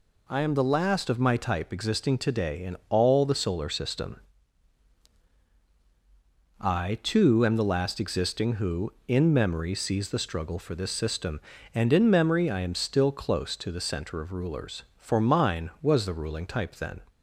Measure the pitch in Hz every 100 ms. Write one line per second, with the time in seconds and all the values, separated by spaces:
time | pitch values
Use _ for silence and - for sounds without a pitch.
0 | _ _ _ 131 151 143 131 147 190 196
1 | - 117 127 117 - 87 - 92 110 110
2 | - 131 - 113 82 78 90 90 _ 107
3 | 123 139 139 135 113 87 73 - 73 -
4 | - - _ _ _ _ _ _ _ _
5 | _ _ _ _ _ _ _ _ _ _
6 | _ _ _ _ _ _ 98 87 87 90
7 | - 220 180 113 117 110 104 90 90 -
8 | 98 92 90 - 113 107 101 85 98 _
9 | - 123 165 143 101 80 82 98 - 98
10 | 98 120 - 87 80 87 - 85 95 -
11 | 110 - 87 76 - - - 117 117 160
12 | 233 185 160 165 175 95 90 90 - 135
13 | 139 139 - 85 65 - - 87 - 76
14 | 78 82 80 92 90 69 - - - _
15 | - 113 113 160 131 82 80 - 139 143
16 | 98 82 78 78 85 123 85 - - -
17 | - _